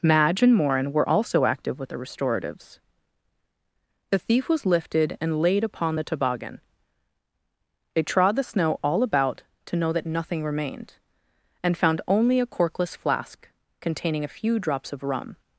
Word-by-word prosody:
Madge 160 +4 +5
and 245 -1 +8
Morin 140 -7 +1
were 150 +1 +2
also 225 +2 +3
active - - -2
with - - -8
the - - -7
restoratives. - - -5 1.3
The 195 - +3
thief 235 - 0
was 320 -7 +1
lifted 160 -3 +1
and 160 -1 -1
laid 190 +5 +3
upon 165 -7 -2
the 155 0 -2
toboggan. 130 -7 -3 1.3
They 160 - +3
trod 185 +6 +3
the 275 - +2
snow 170 -10 0
all 150 +11 +1
about 140 - +1 0.2
to - - -4
know 165 -1 +1
that 170 -1 -2
nothing 165 0 -3
remained, 150 -2 -5 0.7
and 175 -1 +1
found 160 -1 +2
only 235 +6 +4
a 250 - +1
corkless 175 -4 -2
flask - - -3 0.3
containing 160 -2 -2
a - - -4
few 225 +7 -1
drops 145 -10 -3
of 140 - -8
rum. 140 -2 -4
165 Hz, 160 wpm, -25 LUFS, 155-195 Hz, 1.3 s, and